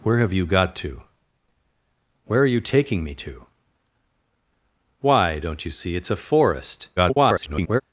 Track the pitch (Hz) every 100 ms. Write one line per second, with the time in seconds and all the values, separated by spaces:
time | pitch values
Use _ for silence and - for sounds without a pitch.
0 | 110 120 110 95 85 92 90 - 73 64
1 | - _ _ _ _ _ _ _ _ _
2 | _ _ - 113 139 120 - 135 139 95
3 | 78 71 - 65 - _ _ _ _ _
4 | _ _ _ _ _ _ _ _ _ _
5 | 139 131 90 78 82 76 - - 90 87
6 | - 101 - 156 123 71 - - - -
7 | 90 143 135 95 - 76 82 117 _